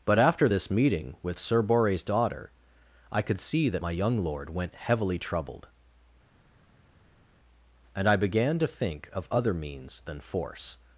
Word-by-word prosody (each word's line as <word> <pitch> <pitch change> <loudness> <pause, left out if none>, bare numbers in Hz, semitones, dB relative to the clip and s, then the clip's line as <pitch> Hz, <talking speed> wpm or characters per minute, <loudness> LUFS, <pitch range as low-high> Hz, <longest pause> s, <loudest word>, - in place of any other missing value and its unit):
But 105 +1 +5
after 145 +2 +6
this 100 -4 +2
meeting 95 - +1
with 90 0 -5
Sir 115 +5 +3
Borre's 110 -6 +3
daughter, - - -1 0.6
I - - +1
could 95 - -2
see 150 +2 +3
that 90 -4 -4
my 85 0 -4
young 100 +5 0
lord 75 -2 -5
went 90 +1 -5
heavily 105 -7 0
troubled; 80 -5 -6 2.3
and 95 +2 +1
I 105 - +7
began 110 - +1
to 160 - +2
think 75 - -6
of - - -7
other 120 -4 +2
means 70 -5 -8
than - - -11
force. - - -5
95 Hz, 155 wpm, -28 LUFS, 85-115 Hz, 2.3 s, I